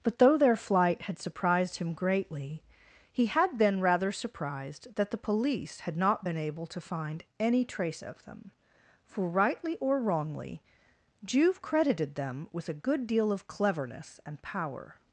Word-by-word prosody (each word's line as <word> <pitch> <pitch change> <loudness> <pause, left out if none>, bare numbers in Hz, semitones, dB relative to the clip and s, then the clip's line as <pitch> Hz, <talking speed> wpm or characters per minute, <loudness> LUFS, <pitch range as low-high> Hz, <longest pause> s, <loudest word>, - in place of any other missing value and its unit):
But 230 -1 -1
though 260 +5 +9
their 270 -6 +7
flight 180 -5 +2
had 195 -3 -6
surprised 180 -1 +1
him 165 -2 -4
greatly, 160 -4 -2 0.5
he 245 -2 +2
had 325 - +2
been 205 -4 +4
rather 185 +1 +3
surprised 145 - -8
that 205 0 0
the 230 - -3
police 220 +3 -2
had 170 -2 -6
not 195 +2 +2
been 175 -3 -3
able 155 +2 -5
to 175 +2 -9
find 160 -1 -7
any 240 +3 +3
trace 170 -8 -5
of - - -13
them, 215 -2 -17 0.5
for 190 -5 -4
rightly 210 - +1
or 270 +1 +2
wrongly 160 - -3 0.6
Juve 315 - +3
credited 260 - +1
them 140 +2 -6
with 170 0 -7
a - - -2
good 255 - -2
deal 220 -2 +2
of 195 - -6
cleverness 165 - -3
and 145 -1 -12
power. - - -7
190 Hz, 165 wpm, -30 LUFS, 160-230 Hz, 0.6 s, though